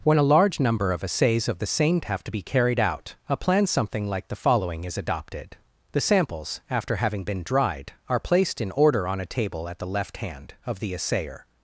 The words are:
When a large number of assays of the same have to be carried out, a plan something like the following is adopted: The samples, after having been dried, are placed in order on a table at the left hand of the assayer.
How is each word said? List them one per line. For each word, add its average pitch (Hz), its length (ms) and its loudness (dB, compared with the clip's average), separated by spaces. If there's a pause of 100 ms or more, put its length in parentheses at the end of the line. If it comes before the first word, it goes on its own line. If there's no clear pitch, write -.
When 156 140 6
a 147 60 6
large 160 360 6
number 110 320 2
of 87 120 -2
assays 113 440 2
of 90 120 -4
the 104 80 -2
same 160 360 0
have 98 200 -4
to - 80 -8
be 104 120 -4
carried 123 380 2
out, - 340 -2 (140)
a 139 80 0
plan 190 320 2
something - 400 -2
like 95 200 -4
the - 80 -6
following 90 480 0
is 90 140 -6
adopted: 80 600 -6 (340)
The 143 80 0
samples, 135 600 0 (120)
after 117 240 -2
having 101 280 -2
been 95 200 -4
dried, 95 480 -2 (160)
are 123 120 0
placed - 400 0
in 95 120 -2
order 127 360 4
on 95 120 -2
a 92 80 -4
table 90 400 -4
at 87 100 -10
the 98 80 -6
left 98 320 -4
hand 71 380 -10 (100)
of 113 140 -4
the 98 120 -4
assayer. 85 540 -4 (180)